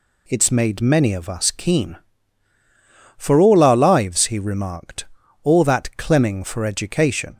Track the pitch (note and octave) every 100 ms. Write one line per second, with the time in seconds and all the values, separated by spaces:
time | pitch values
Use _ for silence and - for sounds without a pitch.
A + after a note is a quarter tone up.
0 | _ _ _ B2 - B2 A#2 G2+ A#2+ D#3
1 | B2+ F#2 F2 F2 - - F3 F3 F2+ E2+
2 | _ _ _ _ _ _ _ _ _ _
3 | _ _ - C#3+ G3+ G3 C#3+ A#2+ D#3 F3
4 | G2 F2 - A2 G2+ G2 F#2+ E2+ - -
5 | - - _ _ C#3+ E3+ C#3+ B2+ - -
6 | - D3+ A#2 G2 F#2 A#2+ G#2+ G#2 G2+ -
7 | D#3 - -